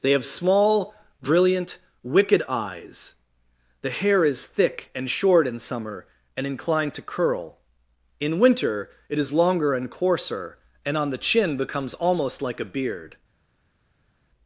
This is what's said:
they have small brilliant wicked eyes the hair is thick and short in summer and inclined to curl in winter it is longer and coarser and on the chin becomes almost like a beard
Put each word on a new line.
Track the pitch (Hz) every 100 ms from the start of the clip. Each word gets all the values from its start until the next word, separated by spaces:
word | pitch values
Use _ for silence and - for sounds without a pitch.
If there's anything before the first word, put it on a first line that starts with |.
they | 139
have | 139
small | 120 - 180 196 208 214 214 - _ _
brilliant | 139 170 185 185 175 - _ _
wicked | 123 160 202 185 -
eyes | 123 104 87 87 - - - _ _ _ _ _ _
the | 135
hair | 123 202 196
is | 156 131 -
thick | - 170 - - 131
and | 131
short | - 196 175 135
in | 117
summer | - 123 107 98 - _ _ -
and | 139
inclined | 131 - 156 151
to | -
curl | - - 165 104 82 - _ _ _ _ _ _
in | 147 165
winter | 254 240 127 104 95 - _
it | 147
is | 131
longer | 147 175 185 147
and | 131 123
coarser | - 185 165 - 107 85 - _ _ 143
and | 151
on | 143
the | 131
chin | - 226 190 135
becomes | 131 143 131 -
almost | 175 180 135 -
like | 131 120
a | 107
beard | 135 127 95 80 - _ _ _ _ _ _ _ _ _ _ _ _